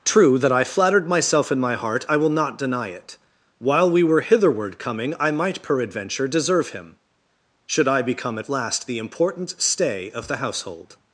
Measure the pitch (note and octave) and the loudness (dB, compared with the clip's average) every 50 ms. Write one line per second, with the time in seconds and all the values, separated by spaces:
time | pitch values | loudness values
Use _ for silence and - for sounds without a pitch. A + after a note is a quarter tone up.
0 | _ - - A3 F#3+ C#3 B2+ C3 C3 C3+ B2+ B2+ B2+ - - G3 F#3 F#3 G3 G3+ | _ 4 6 6 6 8 6 4 4 4 4 2 2 0 0 2 2 4 4 2
1 | E3 E3 F3+ E3+ - - - D3+ C3+ - D3+ C3 B2+ B2 A#2+ A2 A2+ A2 A2 B2+ | 2 2 0 0 2 2 2 2 2 2 0 0 0 0 -2 -2 -2 -2 -4 -4
2 | - - D#3 D3 D#3 D#3 D3+ D#3 D3+ C#3 A2+ A#2+ C#3 C3 B2 B2 A#2 G2 F2 F#2 | -2 0 2 2 2 2 2 2 -2 -2 -4 -6 -4 -4 -4 -4 -4 -8 -10 -12
3 | _ - - _ _ _ _ _ _ _ _ _ A#2 B2+ C#3+ D#3+ F#3 F3+ E3+ F3 | _ -20 -20 _ _ _ _ _ _ _ _ _ -2 0 2 4 4 4 4 4
4 | F3 D#3+ D#3+ D#3 - - A3 A#3 G3+ E3 A#2+ G#2 G#2+ G2 F#2 - - B2+ A#2 A2 | 4 4 4 2 4 4 4 6 6 4 4 2 -4 -6 -8 -8 -8 -6 -4 -4
5 | A#2 C#3 E3 - D3 D#3 D3+ D3+ E3+ F#3+ F#3 - - - D3 C3 A#2+ G#2+ - A2 | -4 -4 -2 -2 -2 0 0 0 -2 -2 -4 -6 -4 -2 -2 -2 -2 -4 -6 -8
6 | G2 G2 - - C3+ C3+ C3+ E3 C#3 D3+ F#3 E3+ C#3+ - - G2 E2+ E2 - _ | -8 -8 -4 -4 -4 -2 0 -2 0 2 0 0 0 -2 -8 -14 -16 -16 -20 _
7 | _ _ _ _ _ _ _ _ _ _ _ _ _ - - D#3 D3 C3+ C3+ C3+ | _ _ _ _ _ _ _ _ _ _ _ _ _ -4 0 0 2 2 2 0
8 | B2 C3 A#2+ - - B2 A2+ A2 A2 - C#3 C3+ A#2 A2 - - - - B2 A2+ | 0 -2 -4 -4 -6 -6 -6 -6 -6 -6 -4 -4 -4 -4 -6 -6 -6 -6 -6 -6
9 | A2 G#2+ - - E3 F#3 - F3+ F#3 E3+ - - - - - - F3+ C#3 G#2+ F#2+ | -6 -8 -2 0 0 0 0 -6 -10 -10 -6 -4 -4 -4 0 0 -2 -2 -2 -4
10 | F#2 G#2+ - A#2+ A2+ - C#3 A#2+ C3+ A#2 G2+ - - G2 E2+ E2 F2+ _ - _ | -8 -8 -10 -12 -8 -6 -6 -4 -4 -6 -6 -8 -10 -10 -14 -14 -18 _ -20 _
11 | _ _ | _ _